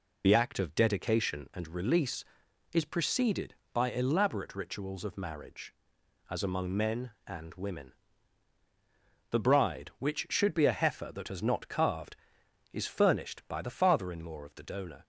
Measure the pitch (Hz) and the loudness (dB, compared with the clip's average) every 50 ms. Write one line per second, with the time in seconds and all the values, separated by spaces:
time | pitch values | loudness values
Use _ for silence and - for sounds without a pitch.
0 | _ _ _ _ - 98 104 113 123 - - - 120 - - - 113 107 104 92 | _ _ _ _ 6 6 6 6 4 0 -2 -2 -2 0 4 4 4 4 4 0
1 | - - 113 117 - - - 73 69 - - 92 85 80 82 87 92 110 156 180 | 2 2 2 2 2 -2 -6 -6 -10 -10 -8 -8 -8 -4 -4 -2 0 2 2 2
2 | 147 117 - - - - _ _ _ _ _ _ _ _ - 170 160 _ - 175 | 2 0 -4 -10 -12 -16 _ _ _ _ _ _ _ _ -2 -2 -2 _ -4 -4
3 | 160 - - - 254 233 165 113 78 - - _ _ _ _ 120 123 123 104 120 | -2 -2 0 0 2 2 2 0 -4 -6 -12 _ _ _ _ 0 0 0 0 0
4 | 127 131 151 185 208 190 - 101 82 - - 98 90 - - - 98 95 98 92 | 0 2 2 2 2 0 0 -4 -6 -6 -6 -8 -6 -6 -6 -8 -6 -6 -6 -4
5 | 101 101 - 98 92 82 78 73 69 67 - - - - _ _ _ _ _ _ | -6 -6 -4 -4 -6 -4 -6 -8 -10 -12 -14 -16 -16 -16 _ _ _ _ _ _
6 | _ _ _ _ _ - 87 90 104 92 92 92 92 90 92 104 110 110 113 120 | _ _ _ _ _ -8 -4 -2 -2 0 0 0 0 0 0 2 2 0 0 -2
7 | 127 120 - _ _ - 95 80 80 82 85 90 95 101 90 78 69 64 - _ | -6 -8 -12 _ _ -10 -10 -8 -8 -12 -8 -6 -6 -4 -4 -6 -10 -14 -18 _
8 | _ _ _ _ _ _ _ _ _ _ _ _ _ _ _ _ _ _ _ _ | _ _ _ _ _ _ _ _ _ _ _ _ _ _ _ _ _ _ _ _
9 | _ _ _ _ _ _ - 117 95 123 139 143 120 90 76 67 71 - - _ | _ _ _ _ _ _ -2 2 4 6 6 6 4 2 0 -6 -10 -14 -10 _
10 | 127 147 151 - - - - - - 180 160 165 151 131 101 - 160 156 - - | -4 -2 -2 -4 -6 -4 0 2 2 2 4 6 4 4 4 4 0 0 0 -2
11 | 127 113 95 98 92 - 98 87 98 120 120 - - _ - - 160 123 85 80 | -10 -8 -6 -8 -6 -6 -4 0 2 2 2 0 -2 _ 0 2 2 2 2 -2
12 | 78 - - _ _ _ _ _ _ _ _ _ _ _ - 107 - - - - | -6 -10 -14 _ _ _ _ _ _ _ _ _ _ _ -6 -6 -6 -6 2 4
13 | 202 190 131 90 - - - - _ _ 78 80 87 120 - - 185 185 165 113 | 4 4 4 2 -2 -8 -12 -14 _ _ -6 -4 -4 -6 -2 2 4 4 4 4
14 | 95 90 85 82 82 85 80 76 73 76 _ 73 73 - 90 101 95 87 73 71 | 2 -4 -4 -6 -6 -8 -8 -10 -10 -12 _ -14 -10 -8 -6 -6 -6 -8 -10 -12
15 | - | -14